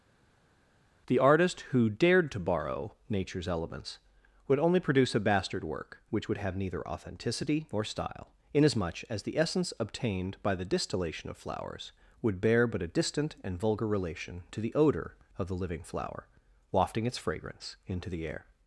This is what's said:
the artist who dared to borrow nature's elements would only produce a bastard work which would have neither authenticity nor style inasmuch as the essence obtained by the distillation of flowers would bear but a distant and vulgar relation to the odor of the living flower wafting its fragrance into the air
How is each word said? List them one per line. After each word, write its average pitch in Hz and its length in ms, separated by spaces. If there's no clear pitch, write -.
the 123 120
artist 156 500
who 117 220
dared 170 400
to 107 80
borrow 78 560
nature's 92 380
elements 82 520
would 135 100
only 170 220
produce 135 340
a 120 60
bastard 98 440
work - 460
which 110 220
would 104 80
have 95 180
neither 90 320
authenticity 139 840
nor 104 100
style - 480
inasmuch 120 560
as 104 140
the - 140
essence 170 440
obtained 98 640
by 101 120
the 92 100
distillation 90 640
of - 80
flowers - 540
would 101 180
bear 117 280
but 107 160
a 85 40
distant 156 560
and 92 160
vulgar 110 280
relation 90 640
to 110 100
the 110 140
odor 143 420
of 87 120
the 92 80
living 85 260
flower - 440
wafting 95 340
its 120 120
fragrance - 580
into 95 240
the 82 160
air - 220